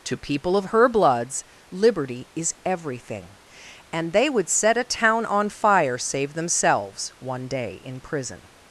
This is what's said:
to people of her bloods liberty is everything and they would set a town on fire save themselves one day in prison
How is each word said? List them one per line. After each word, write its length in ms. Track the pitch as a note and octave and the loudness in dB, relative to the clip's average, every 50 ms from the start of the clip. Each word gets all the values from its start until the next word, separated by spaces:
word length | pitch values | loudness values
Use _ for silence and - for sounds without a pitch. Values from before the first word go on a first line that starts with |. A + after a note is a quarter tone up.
| _ | _
to 120 | - - | -6 -6
people 400 | - - - C#3+ C#3+ - F3+ F#3 | -6 -4 -6 -6 -4 -2 0 0
of 80 | G3+ G3 | 0 0
her 240 | F3+ - A3 A#3 C4 | 2 4 4 4 6
bloods 540 | A#3 G#3+ F3+ D3 B2 A#2+ A#2+ C3 C3 - - - - - - - | 6 4 4 4 4 2 -2 -4 -6 -10 -10 -12 -20 -20 -18 -14
liberty 600 | F3 F#3 G#3 A#3 G#3+ F3 C#3+ B2+ A#2+ B2 C3 - _ | -4 4 4 4 4 2 -4 -4 -6 -10 -12 -10 _
is 200 | D#3+ E3 - - - - | -6 -6 -6 -6 -4 -2
everything 720 | F3+ F#3 F3 E3 D3 B2+ A#2+ - - A#2 G2+ F2 F2 G2 - - - - - - - - - - - | -2 -2 -2 -4 -8 -10 -10 -10 -10 -12 -12 -12 -16 -20 -20 -20 -20 -20 -20 -20 -20 -20 -20 -14 -6
and 220 | - E3 E3 E3+ D#3+ | -4 -4 -4 2 2
they 160 | G3+ C4 D#4 | 2 2 4
would 200 | C4+ A3 F3 - | 0 0 0 0
set 280 | - - G#3+ G#3+ A3+ | 0 2 2 2 2
a 60 | A#3+ B3 | 2 -2
town 420 | - - - A3+ A3 A3+ A3+ A3 | -4 -4 2 2 2 2 2 0
on 240 | - G3+ G3+ G#3 G#3 | 0 0 0 0 0
fire 480 | - - - G#3+ G3+ F#3 D#3 C3 B2 | -2 2 4 6 6 6 4 2 -2
save 360 | B2 - - - C3+ C#3 C#3 D3 | -4 -6 -4 -2 -2 -4 -4 -4
themselves 800 | E3 E3 E3+ - - - E3+ D3 A2+ G2+ G2 F#2+ - - - - - | -6 -4 -2 0 2 4 2 2 2 0 -6 -10 -10 -12 -12 -12 -12
one 280 | C3 B2+ B2+ B2+ B2+ | -10 -8 -8 -8 -6
day 280 | B2+ C3+ C3 A#2+ G2+ F#2 | -6 -6 -6 -6 -6 -8
in 260 | - - C3+ B2+ B2+ | -12 -14 -14 -14 -14
prison 460 | - - E3 C#3+ B2+ - F2+ F2 - - - - - - | -10 -6 -6 -6 -6 -8 -12 -14 -18 -20 -20 -20 -20 -20